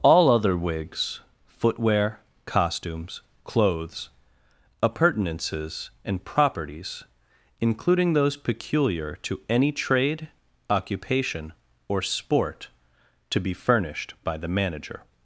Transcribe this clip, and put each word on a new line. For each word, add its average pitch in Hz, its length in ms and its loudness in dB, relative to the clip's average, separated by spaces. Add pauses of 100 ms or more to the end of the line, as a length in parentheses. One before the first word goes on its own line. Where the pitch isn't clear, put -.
All 156 280 8
other 104 260 4
wigs, 82 600 -4 (260)
footwear, 110 760 0 (240)
costumes, 82 760 -2 (220)
clothes, 87 640 -2 (720)
appurtenances 87 1080 -2 (120)
and 95 220 -4
"properties," 85 800 -2 (560)
including 175 540 2
those 143 220 2
peculiar 98 840 -2
to - 300 -8
any 131 240 2
trade, 147 580 -2 (420)
occupation 95 800 -2 (340)
or 98 140 0
sport, - 680 -2 (600)
to - 100 0
be 92 140 -2
furnished 92 720 -2
by 80 140 -4
the 80 100 -8
Manager. 87 560 -4 (220)